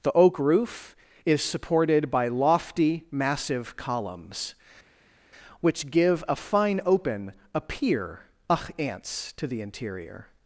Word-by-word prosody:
The - - +2
oak 175 -1 +7
roof 155 +12 +1 0.3
is 155 -4 +3
supported 160 -3 +2
by 125 -1 +2
lofty, 160 +4 +2
massive 140 -3 -2
columns, 100 -10 -6 1.1
which 165 -4 0
give 170 +1 +4
a 140 - +1
fine 205 +3 +1
open 145 - +1 0.2
a - - 0
pier - - -2 0.3
ach - - +1
ants - - -5
to 150 - -4
the 120 -4 -6
interior. 100 -4 -10
150 Hz, 120 wpm, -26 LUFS, 120-170 Hz, 1.1 s, oak